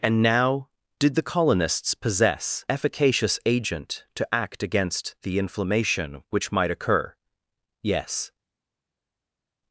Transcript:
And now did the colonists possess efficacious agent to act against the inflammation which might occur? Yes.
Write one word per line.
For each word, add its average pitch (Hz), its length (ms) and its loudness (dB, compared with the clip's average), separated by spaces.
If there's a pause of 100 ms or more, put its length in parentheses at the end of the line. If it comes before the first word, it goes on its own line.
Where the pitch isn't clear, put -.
And 113 220 2
now 127 460 2 (280)
did 143 180 2
the - 60 2
colonists 110 720 2
possess 98 760 0
efficacious 135 760 0
agent 113 600 -2 (100)
to - 160 -2
act 113 320 -4
against 92 580 -2
the 95 160 -2
inflammation 95 920 -2
which - 220 -2
might 92 200 2
occur? - 440 -2 (680)
Yes. - 500 -4 (1400)